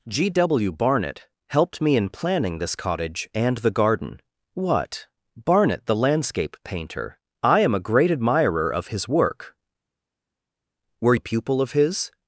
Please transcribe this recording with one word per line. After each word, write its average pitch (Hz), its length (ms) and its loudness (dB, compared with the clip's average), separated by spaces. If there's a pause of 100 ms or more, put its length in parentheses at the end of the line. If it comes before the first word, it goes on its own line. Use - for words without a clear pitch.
G 147 240 -2
W. 156 400 2
Barnett 107 560 -2 (240)
helped 156 280 0
me 151 160 2
in 104 140 2
planning 147 480 -2
this 82 180 -4
cottage 82 600 -6
and 117 220 0
the 110 120 0
garden." 107 500 -2 (360)
"What! 175 500 -2 (320)
Barnett 170 480 2
the 110 100 0
landscape 127 680 0
painter! 80 560 -8 (240)
I 143 160 4
am 151 160 2
a 92 120 -4
great 131 220 4
admirer 117 640 0
of 90 140 -4
his 101 200 -6
work. 127 480 -2 (1500)
Were 120 160 4
a - 80 0
pupil 131 400 -2
of 127 100 -2
his?" 147 400 0 (160)